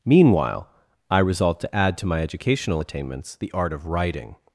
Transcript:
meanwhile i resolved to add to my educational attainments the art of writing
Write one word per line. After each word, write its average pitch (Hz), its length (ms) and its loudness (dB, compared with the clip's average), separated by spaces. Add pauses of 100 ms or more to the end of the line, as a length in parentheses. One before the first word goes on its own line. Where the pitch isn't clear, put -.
meanwhile 92 600 4 (420)
i 95 100 4
resolved 92 420 0
to - 140 -8
add 95 240 0
to - 60 -10
my 80 160 -2
educational 87 600 -4
attainments 67 600 -10
the - 120 -8
art 87 200 -4
of 76 140 -10
writing 80 500 -4 (180)